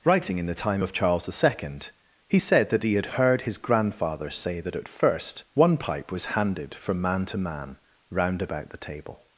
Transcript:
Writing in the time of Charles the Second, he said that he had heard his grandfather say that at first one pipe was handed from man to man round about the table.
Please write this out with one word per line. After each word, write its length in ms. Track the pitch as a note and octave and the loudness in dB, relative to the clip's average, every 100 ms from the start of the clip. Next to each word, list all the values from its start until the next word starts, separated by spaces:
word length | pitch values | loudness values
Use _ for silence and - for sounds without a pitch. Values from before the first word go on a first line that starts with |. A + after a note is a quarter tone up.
Writing 360 | E3 F#3 A2 F2+ | 4 2 2 -2
in 80 | E2+ | -2
the 80 | |
time 260 | E2+ A2 G2 | 0 0 0
of 140 | F#2 | -2
Charles 320 | - F2+ F2 - | 0 2 2 0
the 60 | |
Second, 600 | - C#3+ - D2 C#2+ - _ _ _ _ | 2 2 0 -10 -10 -12 _ _ _ _
he 140 | G3 | 4
said 320 | - D#3+ G#2+ | 6 4 4
that 140 | A2 | 2
he 100 | A2 | 2
had 240 | G2+ F#2+ - | 0 0 2
heard 220 | B2+ B2+ | 2 2
his 160 | - G2+ | -2 -6
grandfather 720 | - A2+ G#2+ - E2 D#2 D2+ | 0 2 2 -2 -4 -4 -4
say 300 | - F2+ F2 | -2 -2 -2
that 160 | E2+ D#2+ | -6 -6
at 100 | - | -10
first 560 | - D3 - - - - | 0 0 2 -2 -4 -4
one 220 | C3+ E3+ D#3 | 4 4 4
pipe 360 | - D2 - | -2 -6 -4
was 240 | F#2+ - A2 | -2 0 0
handed 360 | G#2 F2 C#2 | 0 -2 -8
from 280 | - - F2+ | -8 -4 -2
man 240 | F2+ F#2 | 0 0
to 140 | F#2 G#2+ | -2 -2
man 400 | F2+ D2+ C#2 C2+ _ _ _ | -4 -6 -10 -14 _ _ _
round 320 | F2+ F2+ F2+ | -2 0 -2
about 300 | D2+ D2+ - | -4 -6 -8
the 60 | - | -12
table. 480 | - D2+ - - _ | -12 -12 -14 -18 _